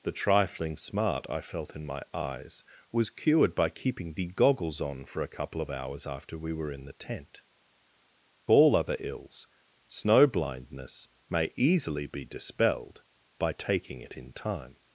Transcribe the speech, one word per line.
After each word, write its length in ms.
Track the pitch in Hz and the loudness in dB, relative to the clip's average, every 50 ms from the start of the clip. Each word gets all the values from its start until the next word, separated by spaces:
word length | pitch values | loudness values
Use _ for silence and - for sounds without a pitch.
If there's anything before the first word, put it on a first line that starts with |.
| - | -4
The 80 | 92 | -4
trifling 640 | 85 - - 104 98 101 98 90 - - 82 80 78 | -4 0 2 6 6 6 6 2 -2 -4 -4 -4 -2
smart 500 | - - - - 104 110 101 71 65 - - | -4 -6 -4 -2 0 0 0 0 -2 -4 -4
I 120 | 69 80 | -6 -6
felt 340 | - - - 85 78 - - | -6 -4 -6 -6 -6 -6 -8
in 100 | 80 76 | -8 -6
my 160 | 71 69 69 - _ - | -6 -6 -8 -8 _ -6
eyes 500 | 87 73 69 65 64 65 - - - - - - - _ _ | -4 -4 -4 -4 -6 -10 -12 -12 -14 -14 -18 -20 -20 _ _
was 200 | - 117 113 - | 0 0 0 0
cured 420 | _ - - 156 147 165 123 87 - | _ 0 2 4 6 6 4 4 4
by 160 | - 82 82 | 2 2 2
keeping 460 | - - - 131 123 - 90 82 80 | 2 0 -2 -2 -2 -2 -8 -6 -4
the 140 | 87 92 | -4 -4
goggles 520 | 87 92 - 117 139 135 - 87 80 76 - | -4 2 4 4 4 4 2 -2 -4 -2 -2
on 240 | 78 71 69 65 67 | -4 -4 -4 -8 -10
for 180 | - - 82 | -8 -4 -4
a 60 | 73 | -4
couple 320 | - - - 73 - - 82 | -4 -4 -6 -6 -4 -4 -6
of 100 | 78 71 | -4 -4
hours 380 | 69 65 67 67 69 73 - | -4 -6 -6 -6 -8 -8 -8
after 300 | 76 69 69 - - 82 | -8 -8 -8 -8 -10 -10
we 160 | 80 80 80 82 | -6 -4 -4 -4
were 180 | 78 78 73 | -4 -4 -6
in 140 | 71 69 67 | -6 -8 -10
the 80 | 69 - | -14 -14
tent. 480 | _ - - 120 80 71 _ - - _ _ _ _ _ _ _ _ _ _ _ _ _ _ _ _ _ _ _ _ _ - | _ -10 -8 -8 -8 -10 _ -20 -20 _ _ _ _ _ _ _ _ _ _ _ _ _ _ _ _ _ _ _ _ _ 6
All 260 | 107 135 156 151 113 | 8 8 8 8 6
other 200 | 85 78 - 76 - | 4 2 0 -2 -4
ills, 480 | - 69 67 64 64 - - - - _ _ _ _ _ _ _ _ | -4 -6 -6 -8 -10 -12 -14 -14 -14 _ _ _ _ _ _ _ _
snow 400 | _ - - - 104 107 127 147 | _ -12 -4 2 4 6 8 6
blindness 800 | 139 110 92 76 69 64 65 65 67 73 67 65 - - - - _ _ _ _ _ | 6 4 0 -2 -2 -4 -8 -12 -12 -12 -12 -10 -10 -12 -14 -14 _ _ _ _ _
may 220 | 85 82 80 - _ | 0 0 0 0 _
easily 500 | - 120 156 185 170 - 82 73 73 73 | 2 2 4 4 2 2 0 -2 -4 -4
be 200 | 69 - 71 67 | -6 -8 -8 -8
dispelled 760 | 62 - 64 - - - - 113 107 69 62 60 - - - _ _ _ _ _ _ _ _ | -8 -8 -8 -8 -10 0 2 2 2 2 0 -6 -12 -16 -20 _ _ _ _ _ _ _ _
by 140 | 82 82 78 | 0 0 0
taking 480 | - - - 101 90 - - 71 62 | -2 0 0 0 0 0 -6 -12 -12
it 140 | 58 - - | -10 -12 -12
in 160 | - 62 64 | -12 -12 -12
time. 440 | - - - 107 101 76 64 64 - _ _ _ | -14 -6 -4 -4 -4 -4 -8 -14 -20 _ _ _